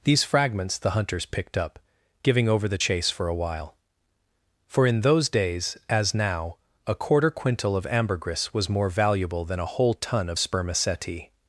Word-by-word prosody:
These 145 Hz, -1 st, +6 dB
fragments 105 Hz, -11 st, +1 dB
the -, -, -1 dB
hunters 95 Hz, -5 st, -2 dB
picked -, -, -6 dB
up, -, -, -4 dB, 0.4 s
giving 125 Hz, -4 st, +4 dB
over 110 Hz, -1 st, +2 dB
the 100 Hz, -1 st, -3 dB
chase 90 Hz, -2 st, +2 dB
for 85 Hz, -, -2 dB
a 85 Hz, -, -2 dB
while. 80 Hz, -3 st, -6 dB, 0.9 s
For 135 Hz, -1 st, +3 dB
in 115 Hz, -3 st, +2 dB
those 150 Hz, 0 st, +5 dB
days, 85 Hz, -2 st, -1 dB
as 105 Hz, -3 st, +2 dB
now, 90 Hz, -6 st, -2 dB, 0.3 s
a -, -, 0 dB
quarter 150 Hz, +2 st, +3 dB
quintal 120 Hz, -9 st, -1 dB
of 95 Hz, -, -3 dB
ambergris 95 Hz, -8 st, -1 dB
was 105 Hz, -2 st, -1 dB
more 100 Hz, -1 st, 0 dB
valuable 95 Hz, -4 st, 0 dB
than 90 Hz, +2 st, -5 dB
a 85 Hz, -, -3 dB
whole 120 Hz, +5 st, +2 dB
ton 110 Hz, -9 st, -3 dB
of 85 Hz, -, -2 dB
spermaceti." 90 Hz, -1 st, -1 dB
100 Hz, 170 wpm, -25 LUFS, 85-115 Hz, 0.9 s, These